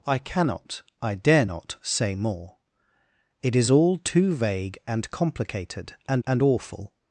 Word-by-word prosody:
I 135 -1 +2
cannot, 150 +1 -3 0.2
I 115 -3 -3
dare 145 +9 +5
not, 85 -6 -7
say 95 - -1
more. 95 -4 -5 0.9
It 125 -1 0
is 125 0 +4
all 170 +7 +6
too 175 +2 +2
vague 100 - -3
and 115 -1 -4
complicated 115 - -5
and 135 -2 0
and 130 0 +1
awful. 110 -6 0
120 Hz, 145 wpm, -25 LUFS, 100-145 Hz, 0.9 s, all